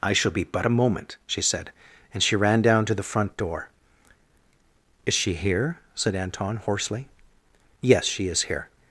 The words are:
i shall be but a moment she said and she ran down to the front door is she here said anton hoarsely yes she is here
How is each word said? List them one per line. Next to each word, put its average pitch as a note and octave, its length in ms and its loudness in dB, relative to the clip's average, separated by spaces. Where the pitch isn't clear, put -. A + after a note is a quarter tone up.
i G2+ 100 0
shall G2+ 180 2
be F2 140 -2
but F#2 200 -4
a A#2+ 140 4
moment A#2+ 380 0
she - 160 -6
said - 280 -4
and G#2 120 -4
she - 120 2
ran G#2 280 4
down A2+ 220 6
to G#2+ 100 0
the G2+ 140 -6
front G#2 280 -2
door E2 320 -6
is - 80 2
she - 200 0
here G2 480 -2
said G2+ 220 -2
anton F#2+ 420 -4
hoarsely G#2+ 500 -4
yes B2 240 4
she - 220 -4
is E2+ 160 -2
here - 280 -6